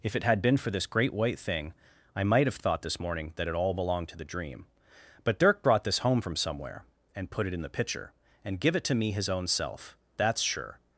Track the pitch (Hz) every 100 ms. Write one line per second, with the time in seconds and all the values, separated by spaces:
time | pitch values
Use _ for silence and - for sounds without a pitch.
0 | 110 117 120 107 120 139 117 95 - 110
1 | 127 104 117 90 - 82 76 - _ _
2 | _ 98 98 117 139 - 95 82 82 -
3 | 87 82 78 80 85 82 95 92 90 87
4 | 85 - 76 90 78 60 - _ _ -
5 | - - - 107 190 202 135 107 104 -
6 | 123 123 95 78 - 73 67 50 - _
7 | _ 101 95 - 98 90 73 - 120 -
8 | - _ _ _ 98 95 151 165 - 127
9 | 110 101 95 92 90 - 73 - - -
10 | _ - 107 - - 78 55 - _